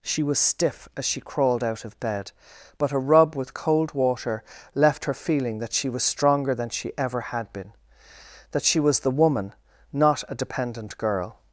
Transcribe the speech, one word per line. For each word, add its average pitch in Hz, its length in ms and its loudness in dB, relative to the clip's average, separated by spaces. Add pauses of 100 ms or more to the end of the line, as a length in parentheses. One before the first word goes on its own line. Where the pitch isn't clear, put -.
She - 200 -4
was 143 160 0
stiff - 580 0
as 139 80 -8
she - 160 -4
crawled 123 420 0
out 113 220 -4
of 107 140 -14
bed, 104 320 -4 (480)
but 139 140 0
a 139 60 0
rub 156 360 6
with 135 180 -6
cold 156 400 0
water 127 500 0 (300)
left 147 320 2
her 143 80 -2
feeling 127 460 -2
that 113 140 -6
she - 160 -2
was 123 160 -4
stronger 143 500 2
than 117 140 -4
she - 280 -8
ever 127 240 -2
had 117 300 -6
been; 101 220 -10 (800)
that 143 100 0
she - 160 2
was 147 220 4
the 135 100 0
woman, 131 440 2 (380)
not 147 360 2
a 139 60 -8
dependent 120 640 -6
girl. 101 420 -2 (140)